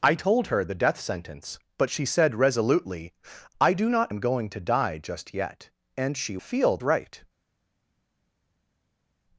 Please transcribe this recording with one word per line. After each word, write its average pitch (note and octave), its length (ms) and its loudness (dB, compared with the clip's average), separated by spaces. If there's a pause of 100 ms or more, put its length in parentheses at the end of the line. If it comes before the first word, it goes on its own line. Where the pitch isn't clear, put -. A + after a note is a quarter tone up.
I D3 120 4
told G3+ 340 0
her G#2 160 0
the F2+ 120 -4
death B2 240 0
sentence, E2+ 600 -10 (180)
but C3+ 120 2
she - 160 -4
said D3 300 2
resolutely, A2+ 800 0 (460)
"I D#3+ 140 6
do G#3 160 0
not A3+ 240 0
am G#2 120 -6
going A#2+ 300 0
to G#2 100 -8
die G#2 380 0
just - 360 -10
yet," - 360 -6 (260)
and C3+ 220 -2
she - 220 -6
feel A#3 420 0
right. - 420 -2 (2250)